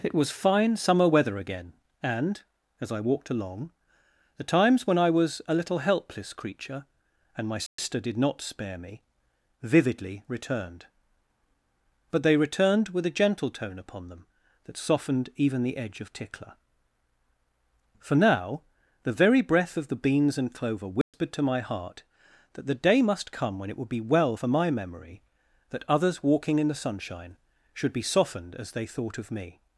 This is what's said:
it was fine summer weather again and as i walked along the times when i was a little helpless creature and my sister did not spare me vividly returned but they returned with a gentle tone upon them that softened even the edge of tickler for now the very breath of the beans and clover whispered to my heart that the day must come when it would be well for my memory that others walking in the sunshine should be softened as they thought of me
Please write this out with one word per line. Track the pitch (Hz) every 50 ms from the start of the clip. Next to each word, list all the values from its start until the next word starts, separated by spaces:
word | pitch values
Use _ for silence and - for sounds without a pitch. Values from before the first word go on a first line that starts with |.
| -
it | 175 -
was | 160 143 -
fine | - - - 190 190 208 220 226 226
summer | - - - 180 180 180
weather | 170 156 151 135 113 101
again | 101 92 98 95 90 90 90 - _ _ _ _ _
and | - 131 117 113 139 185 202 - _ _ _ _ _ _ _ _
as | - 107
i | 117 107
walked | 107 117 135 131 _ -
along | 135 113 101 92 92 104 143 170 _ _ _ _ _ _ _ _ _ _ _ _ _
the | - -
times | - - 175 202 240 262 247 -
when | - 180
i | 175 175 170
was | 160 165 165 151 - - -
a | - 160
little | 170 170 - 180 156
helpless | 135 190 202 170 - - - 110 98 - -
creature | - - 104 95 _ - - 135 139 139 _ _ _ _ _ _ _ _ _ _
and | - 110
my | 107 110 107
sister | - - _ - - - - 123
did | 104 120 107
not | 117 135 143 - -
spare | - - - - 107 98 92 87
me | 87 90 104 - _ _ _ _ _ _ _ _ _ _ _ _
vividly | - 110 120 165 143 127 110 - 95 92 98 101 _
returned | - 123 113 - - 135 113 95 87 87 87 - _ _ _ _ _ _ _ _ _ _ _ _ _ _ _ _ _ _ _ _ _ _ _ _ _
but | - 160 143
they | 160 156
returned | 147 151 147 - - 190 190 202 214 220 196
with | 175 180 170
a | 175 143
gentle | - 202 208 202 - 151 123
tone | - - 117 101 92
upon | 95 95 - - 98 90 87
them | 90 85 - _ _ _ _ _ _ _ _
that | - -
softened | - - - 160 143 - - 135 127 127 - _
even | - 143 139 131 127
the | 120 123 -
edge | - 120 107 - -
of | 107 -
tickler | _ - 113 - - - - - - _ _ _ _ _ _ _ _ _ _ _ _ _ _ _ _ _ _ _ _ _ _ _ _ _ _ _ _ _
for | - - 147
now | 143 196 226 156 98 90 95 127 160 _ _ _ _ _ _ _ _ _
the | 131 110
very | 110 175 208 247 262 208
breath | - 160 175 180 170 -
of | 170 147 -
the | 139
beans | 117 - 139 135 143 147 143 139
and | 143 127 120
clover | - - 123 117 110 101 101
whispered | 98 92 113 143 _ _ _ 170 143 -
to | - 143
my | 135 127 127
heart | 107 - 120 95 90 90 - - _ _ _ _ _ _ - _ _ _ _
that | - -
the | 131 139
day | - - 175 214 269 254
must | 202 202 - - -
come | - - 131 110 98 95
when | 98 101
it | 104
would | - 127 110
be | 123 117
well | 110 110 143 165 165 127 110
for | 104 -
my | 123 131 156 175 170
memory | 143 113 98 90 87 85 80 82 90 - _ _ _ _ _ _ _ _ _ _
that | - 127 - -
others | 147 151 175 185 165 - -
walking | 139 151 151 - - 151
in | 151 151 151
the | 147
sunshine | - - 131 104 95 - - 92 87 87 87 90 _ _ _ _ _ _ _ _
should | - - 135 -
be | 123
softened | 104 - - 190 180 - - 95 85 87 -
as | - 110 -
they | - 113 113
thought | - - - 117 110 -
of | - 107 -
me | 113 104 92 87 - _ _ _ _